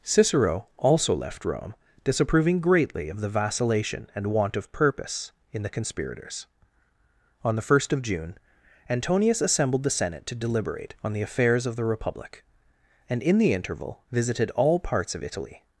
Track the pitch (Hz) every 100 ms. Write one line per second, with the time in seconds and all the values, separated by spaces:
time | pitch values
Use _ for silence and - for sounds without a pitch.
0 | - - 214 156 95 85 - - 127 156
1 | - 82 62 - 90 62 - - _ _
2 | - 127 151 160 160 180 165 180 139 -
3 | 76 98 104 104 107 - 120 110 104 -
4 | - 104 101 107 101 104 - - 151 -
5 | - - - _ _ 107 104 - 110 -
6 | 67 58 - - - _ _ _ _ _
7 | _ _ _ _ 117 110 - 143 - 143
8 | 120 87 82 - _ _ _ _ - 123
9 | - 185 220 226 147 - 135 131 139 -
10 | 90 82 - 120 117 113 80 76 - -
11 | 107 104 107 - 120 120 120 117 113 110
12 | - - - - _ _ _ _ _ _
13 | _ 123 143 208 208 92 - 85 71 -
14 | _ 120 120 117 107 - 143 175 - 113
15 | - 85 71 - 73 - _ _